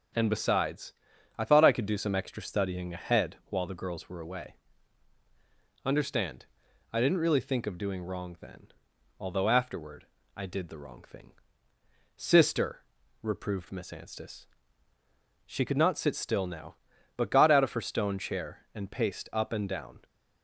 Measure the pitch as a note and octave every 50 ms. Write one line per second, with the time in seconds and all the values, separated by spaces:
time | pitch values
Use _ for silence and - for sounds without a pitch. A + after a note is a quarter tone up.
0 | _ _ _ A#2+ A2+ G#2+ G#2 - - - G#2+ F#2+ E2+ D#2+ E2+ - - - _ _
1 | _ _ _ _ _ _ _ - A2+ - D3+ D3+ D#3+ D3 B2+ - G#2+ G2 G#2+ G2
2 | - G#2+ G2 F#2+ - - - G#2+ F#2+ - - G#2 G2 F#2 F2+ F2+ F2 F2 E2+ E2+
3 | - - A#2+ A2 F#2 D#2+ - - _ _ G#2 F#2 F2+ F2 F#2+ E2+ F#2+ F#2 F2 E2
4 | - - F2+ E2+ E2 E2 F2+ F2+ D#2+ - - _ _ _ _ _ _ _ _ _
5 | _ _ _ _ _ _ _ _ _ _ _ _ _ _ _ _ _ C3 C#3+ D3+
6 | C#3 - - B2 G2 E2 C2 - - _ _ _ _ _ _ _ _ _ - A#2
7 | B2 C#3 F#3 F3+ D#3+ E3+ D#3 C3+ - - C3+ B2 - G#2+ F2+ F2 G2+ G2+ G2 F#2
8 | F2+ F2 F#2 F2+ F2+ F2+ F2 - - F2+ - - - - - _ _ _ _ _
9 | _ _ _ _ G2+ F#2 F2 F#2+ F#2+ G#2+ A#2+ B2+ B2 - - F2 D#2 D2+ D2 C#2+
10 | - _ _ _ _ _ _ - G2 F#2 E2+ G2 F2+ D#2+ E2+ D2+ C#2+ C2+ B1 A1+
11 | - - - G#1 - - - - _ _ _ _ _ _ _ _ _ _ _ _
12 | _ _ _ - - - F3 E3+ D3+ - - - G2+ C#2+ - - _ _ _ _
13 | _ _ _ _ - A2 G2+ - - G#2 G2+ F#2 - - F#2+ F#2 F2+ - E2+ D#2
14 | - - - - F#2+ - - - - _ _ _ _ _ _ _ _ _ _ _
15 | _ _ _ _ _ _ _ _ _ - - - C3 - C#3 C3+ D#3 F#3 E3+ -
16 | - D3+ - - - - A2+ G2+ F#2+ F2+ F2 D#2+ D#2 D#2+ - _ _ _ _ _
17 | _ _ _ - A#2+ A2 - C3+ D3 D#3 D3+ C#3 C3+ B2 - A#2+ - - - A#2
18 | G#2 G2+ G2 F#2+ - - G#2 F2+ D#2+ D2+ - - _ _ _ A2 G2+ F#2+ - -
19 | A#2 G2+ - - - - - A2 A2 - A2+ G#2+ G2+ F#2 F#2+ D#2+ C2+ A#1 B1+ -
20 | - _ _ _ _ _ _ _